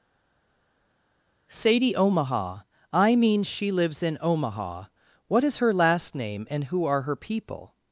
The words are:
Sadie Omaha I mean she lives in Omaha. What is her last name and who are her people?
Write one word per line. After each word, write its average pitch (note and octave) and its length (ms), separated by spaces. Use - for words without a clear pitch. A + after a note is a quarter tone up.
Sadie A#3 460
Omaha C3 680
I G#3 240
mean A3 260
she G3+ 300
lives E3+ 300
in D#3+ 180
Omaha. G#2+ 680
What B3 160
is C4 200
her A3+ 80
last E3+ 420
name G#2+ 360
and D3 140
who E3+ 200
are C#3 240
her D3 80
people? G2 560